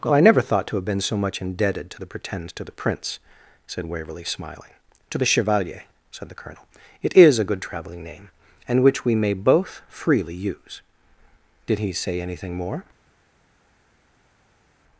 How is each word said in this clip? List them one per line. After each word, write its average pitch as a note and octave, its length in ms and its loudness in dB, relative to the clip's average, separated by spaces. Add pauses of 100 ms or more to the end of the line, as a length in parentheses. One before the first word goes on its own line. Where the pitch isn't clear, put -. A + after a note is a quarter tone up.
'Well, D3 120 2
I C#3+ 40 6
never E3 220 6
thought G2+ 260 0
to A2 100 -4
have F#2 80 -4
been G2 160 -2
so - 140 -4
much G2 280 -2
indebted F#2 480 -2
to - 80 -18
the F#2 80 -10
Pretend' - 480 -10
'To - 80 -10
the - 80 -10
Prince,' - 480 -4 (480)
said - 180 -8
Waverley, E2 380 -10
smiling. - 480 -10 (400)
'To - 80 -4
the B2+ 100 0
Chevalier,' G2+ 540 0 (260)
said - 180 -14
the - 80 -18
Colonel; - 320 -18 (360)
'it - 140 -4
is D#3 200 10
a G#2+ 80 0
good F#2+ 160 -2
travelling F2 400 -10
name, E2+ 300 -16 (380)
and B2 120 4
which C3 220 4
we A#2 140 2
may G#2 160 2
both B2+ 560 0
freely F2+ 460 0
use. - 480 -8 (840)
Did G#2+ 120 0
he G#2 120 -2
say F2+ 300 -6
anything F2+ 340 -8
more?' F#2 300 -6 (2250)